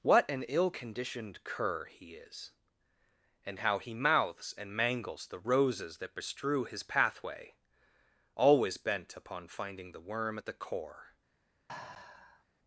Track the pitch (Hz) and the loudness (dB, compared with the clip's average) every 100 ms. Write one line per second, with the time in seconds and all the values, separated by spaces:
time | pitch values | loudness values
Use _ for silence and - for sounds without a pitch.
0 | 131 214 - 135 127 147 185 - 120 110 | 8 8 8 -4 0 2 2 0 -6 -6
1 | 123 120 107 90 - - 107 82 80 - | -4 -6 -8 -10 -8 -2 0 -2 -6 -14
2 | 85 80 78 - - _ _ _ _ _ | -16 -14 -14 -16 -16 _ _ _ _ _
3 | _ _ _ _ - 98 113 98 - 113 | _ _ _ _ -10 -2 0 0 -2 -2
4 | 143 156 98 - - - 101 104 120 123 | 4 4 2 -4 -12 -10 -8 0 0 0
5 | 101 78 - 92 101 131 135 101 85 80 | -4 -8 -10 -8 2 4 4 2 -8 -8
6 | 95 - - - 139 143 117 101 - 139 | -10 -8 -10 -6 -2 -2 -2 -8 -2 2
7 | 117 - 90 - - _ _ _ _ _ | 2 0 -10 -10 -14 _ _ _ _ _
8 | _ _ _ - 131 143 101 - 110 101 | _ _ _ 4 8 8 6 0 -2 -2
9 | 87 - - 92 87 - 98 95 92 85 | -4 -16 -10 -10 -8 -8 -8 -8 -12 -12
10 | 85 110 110 107 - - - 98 76 - | -8 -4 -2 -4 -8 -8 -4 -4 -6 -12
11 | - _ _ _ _ _ _ - - - | -20 _ _ _ _ _ _ -14 -12 -16
12 | - - - - _ _ | -18 -20 -20 -20 _ _